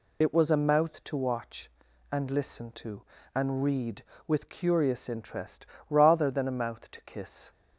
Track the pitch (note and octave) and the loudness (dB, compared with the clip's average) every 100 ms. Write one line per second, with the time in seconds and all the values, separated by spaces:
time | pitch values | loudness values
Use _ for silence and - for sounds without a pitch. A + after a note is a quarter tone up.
0 | _ _ D#3 E3 D#3 D3+ D3 D3+ E3 - | _ _ 2 4 4 4 4 2 2 -6
1 | - C#3+ C3 A#2 - - - _ _ _ | -6 -2 -2 -2 -6 -14 -14 _ _ _
2 | _ C#3+ C3+ C#3 C3+ - A#2 - A#2 G2+ | _ -4 0 -2 -2 -6 -10 -10 -10 -10
3 | _ - - C3+ C3+ C3+ C#3+ C3+ A#2 G#2 | _ -20 -6 -2 0 0 0 0 -2 -6
4 | - - - D#3 - - F3 E3+ C#3 A#2+ | -16 -20 -2 -2 -2 -4 0 2 2 0
5 | - A#2 - G2 F#2+ - - - - D3 | -4 -6 -6 -8 -8 -12 -14 -20 0 6
6 | D3+ E3 C#3+ C3+ C3 B2+ A#2 A2+ - - | 8 6 2 0 -2 -2 -4 -6 -14 -18
7 | - - F#2 - - _ _ | -14 -10 -10 -10 -14 _ _